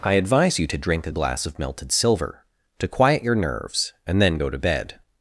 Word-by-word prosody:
I 95 - +2
advise 130 - +4
you 85 - 0
to 80 0 -5
drink 80 +2 -2
a - - -6
glass 65 0 -2
of - - -10
melted 65 - -8
silver, 115 -6 +1 0.3
to - - -2
quiet 135 +2 +4
your 120 0 +1
nerves, 95 -8 -2 0.2
and 95 +4 +1
then 85 -5 +4
go 70 -3 -3
to 70 - -7
bed." - - -2
95 Hz, 220 wpm, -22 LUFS, 80-115 Hz, 0.3 s, advise